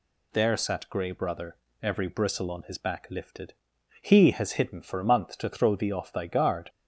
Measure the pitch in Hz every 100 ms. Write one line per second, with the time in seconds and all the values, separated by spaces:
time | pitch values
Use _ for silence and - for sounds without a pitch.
0 | _ _ _ 110 113 110 - 95 - 101
1 | 92 92 90 85 85 - _ _ 110 98
2 | 92 - 104 - 90 87 - 92 95 87
3 | - 92 - - - _ _ _ _ -
4 | - 208 160 - 104 - - 87 - 95
5 | 104 120 - - 101 - 117 101 104 95
6 | - 92 87 127 151 85 87 _